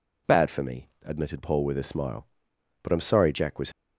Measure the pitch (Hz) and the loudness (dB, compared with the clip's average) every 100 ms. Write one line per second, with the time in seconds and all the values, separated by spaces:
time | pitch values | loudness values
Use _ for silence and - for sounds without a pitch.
0 | _ _ - 87 78 - 65 62 - _ | _ _ 2 4 4 -2 -6 -8 -16 _
1 | - 76 76 76 - 73 71 69 67 78 | -10 -6 -6 -6 -2 0 0 -4 -4 -6
2 | 67 55 - _ _ _ _ _ - 85 | -6 -8 -14 _ _ _ _ _ -2 0
3 | - 113 82 69 76 - 69 - _ | 4 4 4 2 -4 -4 -10 -10 _